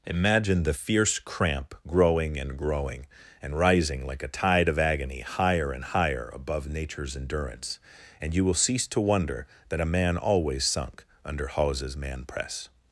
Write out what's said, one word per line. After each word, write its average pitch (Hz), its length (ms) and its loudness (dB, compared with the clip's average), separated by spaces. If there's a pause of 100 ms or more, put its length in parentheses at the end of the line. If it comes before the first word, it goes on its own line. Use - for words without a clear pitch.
Imagine 95 560 4
the 78 100 2
fierce 107 480 2
cramp 71 560 -2 (100)
growing 82 540 4
and 67 180 -6
growing, 69 500 -4 (360)
and 71 160 -6
rising 80 480 4
like 67 160 -8
a 71 60 -8
tide 90 400 2
of 76 100 0
agony 69 420 0
higher 87 520 0
and 64 100 -10
higher 67 500 -2
above 71 340 -6
nature's 76 500 -6
endurance, 67 640 -6 (400)
and 78 120 -4
you 95 120 4
will 92 100 4
cease 123 320 0
to - 140 0
wonder 90 440 2 (220)
that 82 140 -2
a 82 120 0
man 87 240 2
always 76 460 0
sunk - 420 -4 (200)
under 71 220 -4
Hawes's 67 500 -2
man 67 300 -8
press. - 440 -10 (220)